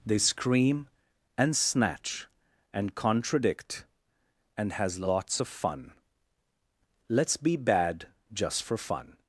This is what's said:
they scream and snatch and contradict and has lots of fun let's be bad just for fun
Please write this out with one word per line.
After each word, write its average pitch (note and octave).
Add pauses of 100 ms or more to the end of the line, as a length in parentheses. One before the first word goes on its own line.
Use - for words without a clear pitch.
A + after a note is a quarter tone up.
they G#2+
scream C3 (500)
and D3
snatch - (460)
and G2+
contradict A2+ (720)
and G#2
has F#2
lots F#2
of -
fun C#2+ (1200)
let's C3
be D#3+
bad F2 (240)
just -
for A2+
fun - (120)